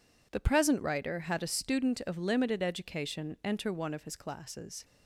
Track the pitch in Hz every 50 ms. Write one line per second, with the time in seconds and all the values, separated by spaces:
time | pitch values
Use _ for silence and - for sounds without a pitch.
0 | _ _ _ _ _ _ - 202 _ - 277 302 302 302 269 - - 151 151 143
1 | 139 156 170 170 160 165 175 165 175 160 - - - - 262 269 254 254 247 -
2 | - - 175 165 175 190 226 254 254 226 220 190 185 180 175 196 180 - - 160
3 | 143 143 - 160 156 151 151 _ - 202 208 202 - 220 185 160 160 156 151 151
4 | - 151 - - - 156 143 - - - - - - - - - - _ _ _
5 | _